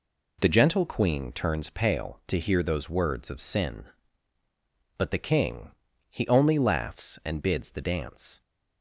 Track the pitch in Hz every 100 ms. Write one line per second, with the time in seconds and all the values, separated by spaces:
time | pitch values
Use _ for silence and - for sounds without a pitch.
0 | _ _ _ _ 92 110 147 202 170 -
1 | 92 73 62 - 85 78 76 - 113 73
2 | 50 - - 90 78 90 82 78 - 85
3 | 85 64 - 67 - 107 76 53 53 _
4 | _ _ _ _ _ _ _ _ _ -
5 | 95 90 - 156 78 60 - _ _ _
6 | _ - 120 127 147 156 120 76 57 -
7 | - - - 80 92 78 - - 82 87
8 | 64 - - - _ _ _ _